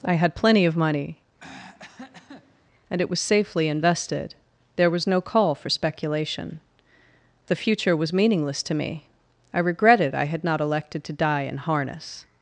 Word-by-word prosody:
I 180 - +1
had 170 -1 +1
plenty 220 -4 +5
of 170 -1 +1
money, 150 - -1 1.7
and 180 - -1
it - - -3
was 175 -2 -1
safely 200 -7 +1
invested; 165 +3 -1 0.4
there 175 -1 +5
was 170 -1 -1
no 185 -2 +2
call 200 -4 +2
for 140 - -11
speculation. 155 0 -3 0.9
The 180 - +1
future 215 -3 +1
was 165 +2 -2
meaningless 185 -9 +1
to 165 - -4
me; 150 0 -5 0.5
I - - -2
regretted 175 - +5
I - - 0
had 160 +2 -5
not 155 -3 -1
elected 150 0 -4
to - - -9
die 150 -1 0
in 135 - -7
harness. 155 +2 -5
165 Hz, 155 wpm, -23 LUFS, 150-180 Hz, 1.7 s, plenty